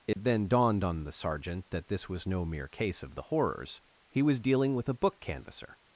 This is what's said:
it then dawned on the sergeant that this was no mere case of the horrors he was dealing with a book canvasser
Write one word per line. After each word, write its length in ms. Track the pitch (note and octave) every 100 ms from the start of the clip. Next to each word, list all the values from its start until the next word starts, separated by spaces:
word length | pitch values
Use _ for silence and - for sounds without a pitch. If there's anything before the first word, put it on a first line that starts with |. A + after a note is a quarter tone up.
| -
it 160 | G2+
then 240 | A#2 A2+ G2
dawned 360 | B2 A#2+ G#2
on 200 | F2+ E2
the 80 | D2
sergeant 580 | - E2+ D2+ D#2 F2 -
that 180 | F2 -
this 220 | G2 -
was 160 | F2+
no 200 | F#2+ F#2
mere 220 | E2 D#2 C#2
case 360 | - G#2+ -
of 120 | C#2
the 80 | C#2
horrors 580 | - D#3 G#2+ - - - _ _ _
he 120 | C3+
was 200 | D3 C3
dealing 340 | A#2+ C3 C3+
with 140 | B2+ A#2+
a 40 |
book 280 | B2 G3 -
canvasser 560 | - C3+ - - - - _